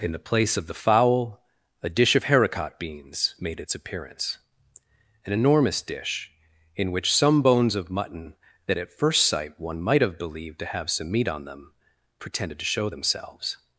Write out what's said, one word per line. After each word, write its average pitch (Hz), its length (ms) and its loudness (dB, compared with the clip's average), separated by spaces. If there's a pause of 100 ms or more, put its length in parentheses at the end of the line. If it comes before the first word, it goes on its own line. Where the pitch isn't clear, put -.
In 85 120 -4
the - 160 -12
place 113 280 2
of 87 80 -4
the 82 160 -12
fowl 120 600 4 (420)
a 87 60 -4
dish 117 260 4
of 135 100 4
haricot 104 540 2
beans 73 640 -6
made 80 180 -4
its 78 160 -8
appearance, - 640 -10 (840)
an 101 80 -4
enormous 127 480 4
dish - 500 -8 (460)
in 92 160 -2
which 92 200 -2
some 147 300 4
bones 123 340 4
of 90 140 -6
mutton 82 460 -6 (320)
that 92 100 0
at 87 140 -8
first - 340 2
sight 76 340 -2
one 82 220 -6
might 127 220 4
have 92 160 -2
believed 80 400 -10
to - 80 -6
have 85 240 -6
some 80 180 -6
meat 113 180 0
on 76 180 -6
them 71 260 -16 (480)
pretended 78 400 -8
to - 60 -10
show 107 260 -2
themselves. - 680 -8 (240)